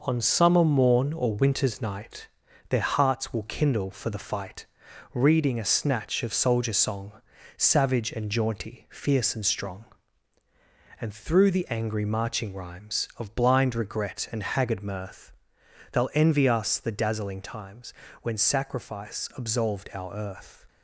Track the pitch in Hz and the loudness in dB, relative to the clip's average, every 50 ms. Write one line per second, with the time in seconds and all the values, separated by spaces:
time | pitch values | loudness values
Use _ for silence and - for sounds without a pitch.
0 | - - 123 120 117 - - - 170 175 175 175 165 156 147 135 127 127 123 123 | -2 -2 -2 0 0 0 2 4 4 6 6 6 4 4 4 6 6 6 6 4
1 | 135 143 160 160 127 117 107 107 139 139 139 - 143 127 - - 127 104 98 98 | 2 0 -2 -2 -2 -2 2 2 2 2 2 2 0 -2 0 -2 -4 -4 -4 -6
2 | 107 - - - - _ _ _ _ _ - - _ - - 113 107 - - - | -10 -12 -16 -18 -18 _ _ _ _ _ -20 -20 _ -2 0 0 0 0 2 2
3 | 139 131 127 - - - - 113 107 - - - 151 147 127 107 95 95 - - | 4 2 2 -2 -4 -6 -6 -6 -6 -6 -2 0 0 2 2 0 -2 -4 -8 -6
4 | - 120 104 101 - - - 101 98 95 - - - _ _ _ - - - - | -6 -6 -6 -6 -6 -6 -6 -6 -6 -8 -12 -16 -16 _ _ _ -20 -20 -20 -20
5 | - - - 123 127 147 160 160 143 139 123 117 104 - - - - 147 131 110 | -20 -8 -2 2 4 4 4 4 2 0 -2 -2 -2 -2 -2 0 0 0 0 0
6 | 104 - - - - 113 - - - 127 123 123 113 117 104 - - - 101 98 | -2 -6 -6 -4 -4 -4 -2 0 2 2 2 2 0 0 0 0 0 0 -2 -6
7 | 98 101 - - _ _ _ - - - - - - - - 151 135 131 131 123 | -10 -14 -16 -20 _ _ _ -20 -20 -20 -4 -2 0 2 4 4 4 4 2 0
8 | 113 - - 113 107 104 110 117 107 113 107 - - 110 - - - _ - - | 0 -2 -6 -6 -4 -2 0 0 0 0 -2 -4 -8 -12 -12 -16 -20 _ -18 -6
9 | - 147 139 131 117 - - 113 104 - - - - 98 90 98 113 - - _ | 0 2 2 2 2 0 -4 -2 -2 -2 -2 -2 -4 -8 -8 -12 -16 -20 -20 _
10 | _ _ _ _ _ _ _ _ _ _ _ _ _ _ _ _ _ - - - | _ _ _ _ _ _ _ _ _ _ _ _ _ _ _ _ _ -20 -10 -8
11 | 120 107 101 - - - 156 185 202 196 175 190 175 - 117 113 113 110 107 107 | -8 -8 -8 -8 -4 2 6 6 6 6 4 2 0 0 -2 -2 -2 0 0 0
12 | 104 104 110 110 113 117 - - 117 104 95 95 92 87 87 90 104 104 - - | 0 0 0 0 0 0 -2 -4 -4 -4 -6 -8 -10 -10 -12 -12 -10 -6 -4 -4
13 | - - - - - 101 - - 120 123 131 135 135 131 113 113 113 104 - 110 | -4 -6 -8 -10 -10 -6 0 2 4 4 6 6 4 2 2 0 -2 -2 -2 -4
14 | 104 95 - - - - - 113 95 - - 139 127 110 117 98 101 101 98 92 | -4 -4 -4 -8 -8 -6 -6 -6 -4 -2 0 0 2 0 0 -2 -2 -4 -4 -4
15 | 92 - - - - - - _ _ _ _ _ _ _ _ - - - - 123 | -6 -8 -12 -18 -20 -20 -20 _ _ _ _ _ _ _ _ -20 -20 -2 0 0
16 | 127 - - 151 156 160 147 147 135 127 117 110 104 - - - _ 117 104 104 | 0 2 4 4 6 6 6 6 4 4 4 2 0 -2 -4 -2 _ -6 -2 0
17 | 110 107 113 107 104 98 95 95 - - - 110 101 95 98 120 120 - - - | 0 0 2 0 -2 -4 -6 -6 -8 -10 -10 -10 -12 -12 -16 -16 -18 -18 -18 -18
18 | - - - - - 120 113 107 - - - 135 139 - - 123 - - 110 101 | -20 -20 -20 -6 -4 -4 -2 0 0 0 0 0 -2 -2 -6 -8 -6 -6 -10 -10
19 | 104 - - - - - - - 120 110 107 120 113 110 104 95 - - - 98 | -10 -8 -8 -8 -8 -8 -8 -6 -4 -2 0 0 0 0 -2 -4 -6 -8 -8 -8
20 | 92 90 95 104 107 101 92 - - - - - - - _ _ | -8 -6 -6 -4 -4 -6 -6 -10 -14 -20 -20 -20 -20 -20 _ _